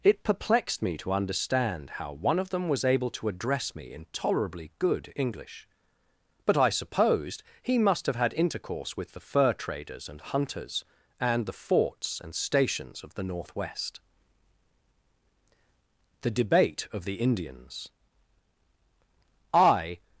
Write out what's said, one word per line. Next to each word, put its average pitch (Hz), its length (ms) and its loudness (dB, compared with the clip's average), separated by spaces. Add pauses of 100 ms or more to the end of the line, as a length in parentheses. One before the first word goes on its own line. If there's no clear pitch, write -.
It 208 200 6
perplexed - 580 2
me 87 160 0
to - 140 -4
understand 95 800 0
how 73 220 -8
one 104 260 0
of 185 100 -4
them 180 180 -2
was 143 160 0
able 127 280 2
to - 160 -6
address 113 480 -4
me 65 180 -12
in 78 180 -12
tolerably 90 680 -2
good 139 360 0
English; 120 520 -6 (760)
but - 140 4
I 127 140 6
supposed 98 720 0 (180)
he 254 160 0
must 208 300 4
have 127 80 0
had 117 180 2
intercourse 98 640 -2
with 92 140 -6
the - 80 -14
fur 135 340 2
traders 73 560 -8
and 76 100 -14
hunters - 680 -4 (340)
and 120 260 0
the 110 80 -6
forts - 680 0
and 82 140 -12
stations - 680 -2
of 73 100 -18
the - 80 -8
northwest. 90 760 -8 (2250)
The 120 100 0
debate 113 640 2
of 92 120 -6
the 98 160 -4
Indians 78 680 -2 (1600)
I 110 460 6 (220)